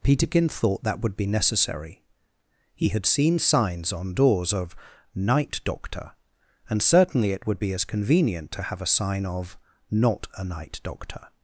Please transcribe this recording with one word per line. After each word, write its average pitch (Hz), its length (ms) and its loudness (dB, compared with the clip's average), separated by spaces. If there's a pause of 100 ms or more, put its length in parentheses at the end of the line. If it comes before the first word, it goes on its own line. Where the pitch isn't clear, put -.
Peterkin 156 460 4
thought - 340 0
that 107 180 -4
would 107 160 -2
be 101 100 -2
necessary. 95 760 -2 (720)
He - 160 0
had 104 160 -2
seen 165 340 2
signs 90 520 0
on 92 220 -6
doors 98 400 2
of 90 220 -4 (380)
"Night 117 500 0
Doctor," - 500 -8 (560)
and 107 120 0
certainly 139 500 4
it 95 140 -6
would 104 140 0
be 98 160 -2
as 92 100 -2
convenient 104 680 0
to 98 120 -6
have 92 180 -6
a 92 40 -6
sign 98 400 -2
of 90 320 -6 (320)
"Not 107 380 2 (100)
a 98 60 -6
Night 85 400 -8
Doctor." - 460 -10 (140)